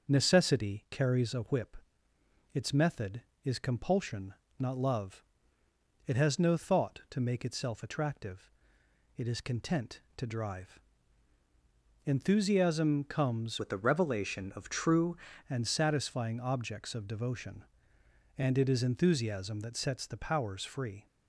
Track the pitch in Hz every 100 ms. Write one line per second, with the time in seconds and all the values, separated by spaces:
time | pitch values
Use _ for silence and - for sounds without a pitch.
0 | - 139 - 185 - 135 104 104 _ -
1 | 131 127 117 127 107 135 - - _ _
2 | _ _ _ _ _ 143 - 139 165 -
3 | 101 113 _ _ 139 120 - 120 - 190
4 | - 101 95 - _ _ 127 131 135 117
5 | 95 - _ _ _ _ _ _ _ _
6 | - 127 151 139 170 170 - 185 107 -
7 | - 135 120 123 123 - 127 110 - -
8 | 151 - 104 92 _ _ _ _ _ _
9 | _ - 117 120 - 120 - 170 110 -
10 | _ - 117 113 107 92 95 - _ _
11 | _ _ _ _ _ _ _ _ _ _
12 | - 135 - 208 196 196 180 160 156 147
13 | 143 - 135 113 113 - 107 98 113 151
14 | 165 110 95 - 98 104 - - 170 165
15 | 170 170 - - - 123 113 - 156 147
16 | - 131 113 117 123 131 113 107 - 117
17 | 101 107 123 123 101 95 - _ _ _
18 | _ _ _ - 131 131 131 127 127 120
19 | 180 151 113 98 95 107 113 113 - 123
20 | - 107 - 160 110 95 - - 123 98
21 | _ _